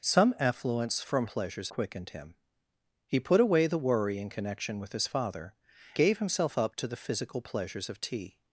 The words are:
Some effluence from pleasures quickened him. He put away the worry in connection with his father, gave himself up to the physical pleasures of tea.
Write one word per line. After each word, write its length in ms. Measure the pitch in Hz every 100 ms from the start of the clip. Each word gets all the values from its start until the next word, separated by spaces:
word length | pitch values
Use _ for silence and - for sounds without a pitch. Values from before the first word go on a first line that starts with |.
Some 300 | - - 226 240
effluence 600 | 131 - 131 117 120 -
from 280 | - 135
pleasures 480 | 113 - 90 107 95
quickened 440 | - 107 95 87
him. 240 | 78 76 - _ _ _ _ _ _ _
He 120 | 135
put 220 | - 185
away 240 | 240 165
the 140 | 160 165
worry 400 | 127 117 101 101
in 100 | 101
connection 500 | - 104 98 - 104
with 120 | 98
his 160 | 110 -
father, 480 | 135 113 80 85 _ _ - -
gave 260 | - 170 220
himself 380 | 202 - 165 -
up 160 | 113 -
to 120 | 117
the 80 | 120
physical 460 | - 117 127 127
pleasures 480 | - 113 90 98 -
of 100 | 98
tea. 400 | - 117 90 _ _